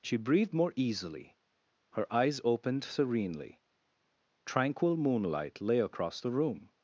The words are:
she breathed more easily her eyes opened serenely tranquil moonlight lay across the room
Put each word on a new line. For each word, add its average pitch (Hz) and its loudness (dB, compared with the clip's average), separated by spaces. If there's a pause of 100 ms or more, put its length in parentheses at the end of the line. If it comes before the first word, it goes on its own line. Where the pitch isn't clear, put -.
she - 0
breathed 147 2
more 165 2
easily 92 -4 (540)
her - -4
eyes 127 2
opened 123 0
serenely 104 -2 (840)
tranquil 147 0
moonlight 98 0
lay 113 2
across 92 -2
the 123 -4
room 135 -4 (140)